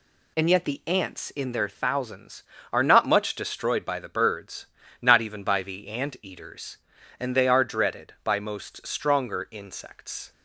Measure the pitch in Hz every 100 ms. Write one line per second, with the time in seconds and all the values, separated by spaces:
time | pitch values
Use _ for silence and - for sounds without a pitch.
0 | _ _ _ - 165 180 175 139 - 185
1 | 127 - - - 131 117 104 - 127 139
2 | 117 101 107 - _ - - 120 139 196
3 | 127 139 - - 104 - 120 117 92 90
4 | 87 113 113 85 - - - _ - -
5 | 120 117 113 104 98 98 95 95 104 113
6 | 143 - 95 85 82 - - - _ _
7 | - - 127 127 127 131 123 110 101 98
8 | - - - 104 107 104 - - - -
9 | 147 143 123 92 - 107 101 - - -
10 | - - - _